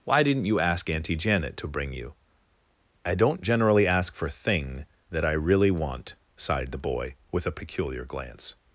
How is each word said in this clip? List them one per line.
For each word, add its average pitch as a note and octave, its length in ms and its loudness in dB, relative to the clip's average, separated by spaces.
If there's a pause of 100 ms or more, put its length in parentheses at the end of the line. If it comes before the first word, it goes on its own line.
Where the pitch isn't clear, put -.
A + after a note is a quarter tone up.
"Why D3 200 4
didn't C#3 220 2
you G2+ 140 2
ask E2+ 300 2
Auntie D#2+ 260 -2
Janet E2+ 420 0
to - 100 -8
bring C#2+ 260 -6
you?" B1 220 -10 (880)
"I F2+ 80 0
don't A2+ 280 2
generally G#2+ 440 6
ask F2+ 300 2
for D#2+ 160 -4
thing C#2+ 560 -4 (240)
that E2 140 -2
I D#2 80 0
really F#2+ 400 4
want," D2 440 -6 (200)
sighed C2 380 -4
the C#2 60 -8
boy, B1+ 380 -4 (160)
with E2+ 140 -2
a F#2 60 -2
peculiar C2+ 520 -8
glance. C2+ 520 -12 (180)